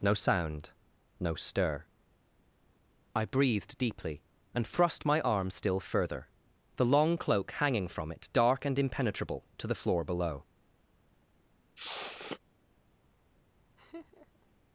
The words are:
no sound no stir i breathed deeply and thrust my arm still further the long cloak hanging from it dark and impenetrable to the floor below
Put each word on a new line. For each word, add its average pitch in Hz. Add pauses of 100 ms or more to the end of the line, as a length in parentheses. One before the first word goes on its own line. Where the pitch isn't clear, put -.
no 101
sound 82 (480)
no 85
stir 78 (1300)
i 113
breathed 127
deeply 85 (300)
and 120
thrust -
my 151
arm 98
still 95
further 82 (460)
the 127
long 151
cloak 107
hanging 123
from 80
it -
dark 127
and 139
impenetrable 123 (120)
to -
the 110
floor 87
below 85 (4000)